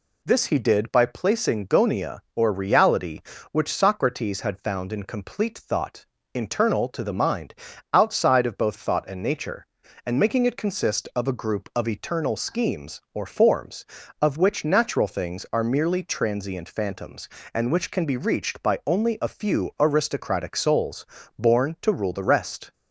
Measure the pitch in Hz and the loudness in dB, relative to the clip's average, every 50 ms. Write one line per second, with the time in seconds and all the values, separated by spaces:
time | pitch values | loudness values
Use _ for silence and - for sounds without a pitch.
0 | _ _ _ _ _ 156 233 254 - - 156 135 104 120 107 104 110 - - 127 | _ _ _ _ _ 0 2 2 2 0 0 2 4 4 4 4 2 2 4 4
1 | 123 120 _ - - 190 233 226 - 151 117 107 101 98 151 180 233 226 139 101 | 4 4 _ -2 0 0 0 2 0 0 0 0 0 2 4 4 4 4 0 -2
2 | 85 71 57 - _ _ _ 117 113 110 95 95 98 98 113 143 185 180 120 92 | -4 -6 -8 -12 _ _ _ 0 2 2 2 0 0 4 6 6 6 6 4 2
3 | 95 85 78 78 _ - - - - - - 156 151 - - - 196 196 214 - | -2 -6 -8 -10 _ -18 -20 -20 -20 -2 -2 -2 0 0 0 2 2 2 4 2
4 | - 123 - - 120 104 98 - - 113 95 - _ 107 98 92 92 95 107 104 | 0 0 0 -2 -4 -4 -4 -2 -4 -4 -6 -4 _ -4 -4 -4 -4 -4 -6 -8
5 | 98 - - 104 95 - - - 220 226 226 - _ _ 110 87 78 - - - | -6 -6 -8 -8 -8 -10 -4 -4 -4 -4 -4 -12 _ _ -2 -2 -2 -4 -8 -20
6 | - _ _ _ _ _ _ 127 113 - - - 220 233 160 104 113 127 - - | -20 _ _ _ _ _ _ -4 -4 -4 0 0 2 2 2 0 0 -2 -4 -6
7 | 110 98 92 98 131 165 123 87 78 - - - - - - - _ _ - 170 | -4 -4 -2 0 0 0 0 -4 -6 -12 -18 -20 -18 -18 -18 -20 _ _ 4 4
8 | 214 220 - - - 147 131 127 123 120 101 - 113 107 101 - - - 95 85 | 4 4 2 2 4 6 6 6 4 2 0 0 0 0 0 -2 -2 0 0 0
9 | - - 98 92 95 123 151 - - 98 67 - - _ _ _ _ - - - | -2 -4 -8 -4 -4 -4 -4 -4 -6 -10 -10 -10 -14 _ _ _ _ -20 -20 -10
10 | _ 120 120 131 185 220 - 254 247 247 240 - - 202 - - - 110 104 - | _ -2 2 2 2 2 2 2 0 0 -2 -2 -4 -4 -2 0 -2 0 -2 -2
11 | - - _ 123 120 131 131 107 - 110 107 98 - - _ 120 110 117 107 - | -8 -6 _ -2 -2 -2 -4 -2 -2 -2 -2 -2 -4 -4 _ -2 -2 -2 -4 -4
12 | - - 170 165 156 131 110 - - - - 233 240 165 98 76 71 71 - - | -6 -6 -4 -2 -2 -2 -2 -4 -6 -6 -4 -2 -2 -2 -2 -4 -8 -14 -16 -18
13 | _ _ _ 107 98 - - - 220 233 127 73 57 - - - - _ - - | _ _ _ -8 -8 -8 2 4 4 4 4 0 -4 -12 -16 -18 -18 _ -20 -20
14 | - - - _ 151 151 135 151 180 202 - - - 151 175 220 240 - - 135 | -20 -20 -2 _ 0 0 4 4 2 2 2 0 -2 2 2 2 2 2 0 0
15 | 110 - - 101 90 87 87 92 - - - 113 113 117 127 143 156 170 180 185 | 0 0 0 -4 -4 -4 -6 -8 -8 -4 -2 -2 0 0 0 0 0 0 -2 -2
16 | 180 - - - 123 107 104 101 98 101 92 90 82 - - - 107 101 95 - | -4 -6 -4 -2 -2 -2 -2 -4 -4 -6 -6 -6 -8 -6 -4 -4 -4 -4 -4 -6
17 | 82 - - - - - - - - - _ 113 117 123 151 180 - - - 190 | -10 -12 -12 -16 -18 -18 -18 -20 -20 -6 _ -2 0 2 0 0 -2 -2 -2 -2
18 | 170 147 131 123 151 220 170 107 - - - - - 110 101 - _ 139 170 202 | 0 0 -2 -2 0 0 -2 0 -2 -6 -10 -2 0 0 0 0 _ 0 0 2
19 | 226 233 220 - 120 113 - _ - 208 165 113 92 - _ - 147 156 143 151 | 2 0 0 -2 -4 -4 -4 _ -2 0 0 0 0 -2 _ 0 2 2 4 0
20 | - - - 131 - - 98 90 87 - - - - 151 151 123 87 73 - - | 0 0 -6 -6 -2 -2 -2 -2 -2 -4 -6 -2 0 2 2 2 0 -2 -6 -12
21 | - _ - - - - _ - 107 117 117 120 131 151 165 _ - 220 190 117 | -18 _ -20 -20 -20 -20 _ 2 4 4 4 4 2 0 -4 _ 0 0 0 2
22 | 101 92 85 98 95 104 143 113 92 - - - - - _ _ _ _ | -2 -2 -2 0 2 4 2 2 2 -6 -12 -14 -16 -20 _ _ _ _